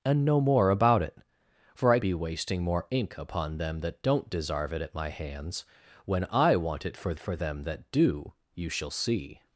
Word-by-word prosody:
And 140 +1 +3
no 150 -1 +5
more 135 -8 +5
about 115 +3 +6
it; - - -6 0.6
for 120 -1 +6
I 120 - +5
be 95 -3 0
wasting 85 +2 -3
more 85 0 -1
ink 125 -7 -2
upon 80 0 -5
them 80 -1 -4
that 85 +1 -6
don't 135 +1 +1
desarve 75 -2 -3
it 80 - -3
at - - -9
my 80 -1 -4
hands, 75 +2 -8 0.4
when 95 -1 -1
I - - +6
want 80 -4 -3
it - - -6
for - - -4
for 90 - -5
them 75 -4 -5
that - - -8
do, 75 0 +2 0.2
you 85 -2 -6
shall 75 -2 -3
see. 75 -7 -2
85 Hz, 200 wpm, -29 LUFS, 80-115 Hz, 0.6 s, about